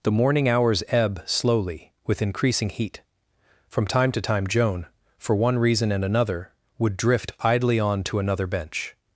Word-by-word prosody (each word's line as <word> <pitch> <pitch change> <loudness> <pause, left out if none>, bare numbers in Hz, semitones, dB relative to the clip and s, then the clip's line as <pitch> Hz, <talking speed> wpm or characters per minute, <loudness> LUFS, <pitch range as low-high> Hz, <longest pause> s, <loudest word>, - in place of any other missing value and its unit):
The 110 - +1
morning 130 +5 +3
hours 120 -4 +3
ebb 110 -7 +1
slowly, 105 -10 0 0.2
with - - 0
increasing 110 +1 0
heat. 110 -5 -7 0.7
From 110 - -1
time 130 +6 +2
to - - -2
time 100 -3 -1
Joan, 95 -5 0 0.3
for 110 - 0
one 120 +4 +2
reason 115 -2 +2
and 100 -1 -1
another, 95 -3 -1 0.3
would 110 -4 0
drift 120 +4 +1
idly 120 0 +3
on 100 -2 0
to 105 - -2
another 100 -1 -1
bench. 90 -4 -5
110 Hz, 165 wpm, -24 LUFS, 100-120 Hz, 0.7 s, morning